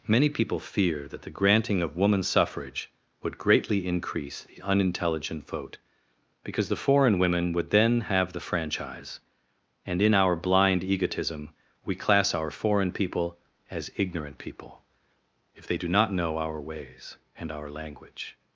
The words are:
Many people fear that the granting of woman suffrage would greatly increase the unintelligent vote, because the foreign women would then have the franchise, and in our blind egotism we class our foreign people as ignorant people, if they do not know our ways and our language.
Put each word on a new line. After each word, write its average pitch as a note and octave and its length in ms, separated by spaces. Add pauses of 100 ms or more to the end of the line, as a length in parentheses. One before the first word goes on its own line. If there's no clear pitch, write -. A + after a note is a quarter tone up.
Many B2+ 220
people G2 300
fear D#2+ 500
that D2 120
the - 80
granting G2+ 540
of D2 120
woman G2 280
suffrage - 680 (300)
would E2 160
greatly G#2 500
increase E2+ 560
the - 200
unintelligent F2 840
vote, D2 320 (680)
because - 260
the G#2 120
foreign C3+ 380
women F2 340
would E2+ 160
then A#2 320
have F#2+ 320
the F2 60
franchise, - 800 (680)
and F2+ 160
in G#2+ 140
our F#2+ 200
blind F#2 480
egotism E2+ 680 (320)
we F#2+ 100
class G2+ 380
our D#2+ 160
foreign G2+ 420
people F2 460 (320)
as E2+ 260
ignorant E2 440
people, - 440 (680)
if - 140
they F2+ 100
do E2+ 100
not G2+ 260
know E2 260
our D#2+ 200
ways D2+ 580 (200)
and D#2 140
our D2+ 180
language. - 680 (180)